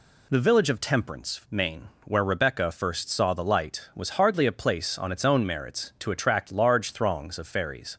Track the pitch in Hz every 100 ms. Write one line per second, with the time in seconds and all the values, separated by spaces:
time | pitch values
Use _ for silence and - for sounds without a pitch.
0 | _ _ _ 131 147 233 143 113 - 135
1 | - 69 - - _ 104 87 80 - _
2 | - 104 98 90 135 - 85 - 95 85
3 | - - 95 87 90 101 78 - - -
4 | 92 - 202 180 127 - 131 87 - -
5 | 92 90 131 139 98 80 62 - - _
6 | - 92 127 104 - 95 120 123 - -
7 | 110 80 82 82 82 101 80 65 -